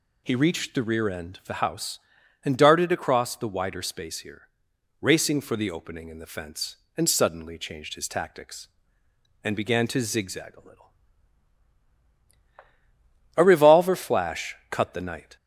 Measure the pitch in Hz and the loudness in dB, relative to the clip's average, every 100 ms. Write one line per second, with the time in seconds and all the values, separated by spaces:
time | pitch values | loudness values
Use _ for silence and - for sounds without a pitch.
0 | _ _ - 123 156 175 - - 110 113 | _ _ -4 0 2 0 -6 -4 -2 -2
1 | 107 90 85 95 - 110 104 80 - - | -2 -4 -10 -14 -12 -4 -4 -4 -12 -14
2 | _ _ _ _ 147 127 147 165 175 175 | _ _ _ _ -4 6 6 6 2 -2
3 | - 123 120 - 117 92 95 90 - - | 0 0 0 -6 -6 -4 -6 -6 -10 -10
4 | 82 - 82 73 _ _ _ _ _ _ | -12 -12 -14 -20 _ _ _ _ _ _
5 | 110 160 - 147 - 110 104 82 - 82 | 2 2 2 -2 -2 -4 -4 -6 -14 -16
6 | 80 80 80 - 78 78 - - _ - | -14 -16 -14 -12 -12 -10 -10 -12 _ -4
7 | 165 - 110 82 80 82 - 80 76 - | -2 2 0 -2 -14 -14 -12 -12 -14 -12
8 | - 98 80 - 71 - - _ _ _ | -8 -8 -8 -14 -18 -18 -20 _ _ _
9 | _ _ _ _ 107 104 107 117 117 139 | _ _ _ _ -6 -4 0 0 0 -2
10 | 110 117 95 - 78 - - - _ _ | -2 -4 -6 -12 -14 -20 -20 -20 _ _
11 | _ _ _ _ _ _ _ _ _ _ | _ _ _ _ _ _ _ _ _ _
12 | _ _ _ _ _ - _ _ _ _ | _ _ _ _ _ -20 _ _ _ _
13 | _ _ _ - 180 170 151 160 180 180 | _ _ _ 4 6 10 10 10 6 -4
14 | - 113 85 78 - - _ - 113 90 | 0 0 0 -6 -10 -14 _ -4 -4 -4
15 | 90 80 - - | -8 -10 -16 -20